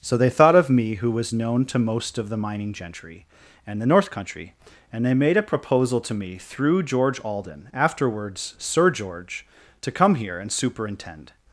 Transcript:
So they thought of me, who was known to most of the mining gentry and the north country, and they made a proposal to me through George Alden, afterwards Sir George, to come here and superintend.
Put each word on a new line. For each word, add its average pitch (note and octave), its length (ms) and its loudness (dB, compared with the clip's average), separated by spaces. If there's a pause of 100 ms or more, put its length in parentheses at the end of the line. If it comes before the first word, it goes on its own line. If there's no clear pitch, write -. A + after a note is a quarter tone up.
So - 160 -2
they B2 120 6
thought D#3+ 260 8
of E3 140 6
me, A2+ 260 2
who A#2 160 -2
was A#2 200 -2
known A#2 340 0
to B2+ 140 -2
most A2+ 380 -2
of G#2+ 120 -6
the A2 80 -4
mining G#2 360 -6
gentry F2 520 -16 (420)
and G#2 120 -6
the A2 60 -4
north F3+ 240 6
country, F#2 440 -10 (380)
and A#2 140 -4
they B2+ 80 4
made D3 240 4
a G#3 60 2
proposal B2+ 580 0
to - 120 -8
me F#2+ 240 -8
through D#3 460 0
George C3 380 0
Alden, G2 520 -10
afterwards A2 840 -2
Sir F3 320 2
George, F2+ 540 -10 (360)
to C3 100 -6
come F#3+ 240 4
here G2 240 -4
and G#2+ 120 -8
superintend. G2+ 800 -6 (200)